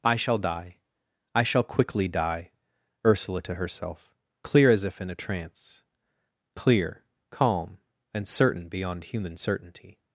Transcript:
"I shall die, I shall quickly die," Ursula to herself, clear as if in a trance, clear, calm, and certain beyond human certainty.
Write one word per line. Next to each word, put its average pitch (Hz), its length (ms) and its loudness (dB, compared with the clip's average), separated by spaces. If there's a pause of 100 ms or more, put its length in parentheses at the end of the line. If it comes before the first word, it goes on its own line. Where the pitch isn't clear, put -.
"I 117 120 4
shall 117 240 0
die, 87 380 -6 (580)
I 117 80 4
shall 123 200 2
quickly 104 440 0
die," 82 440 -4 (540)
Ursula 98 360 2
to 90 140 -8
herself, 85 580 -10 (300)
clear 139 260 6
as 104 140 4
if 98 180 -6
in 92 80 -6
a 87 60 -8
trance, - 680 -10 (720)
clear, 92 480 2 (260)
calm, 95 500 -2 (340)
and 101 140 -6
certain 87 400 0
beyond 90 380 -6
human 90 320 -8
certainty. 92 640 -8 (160)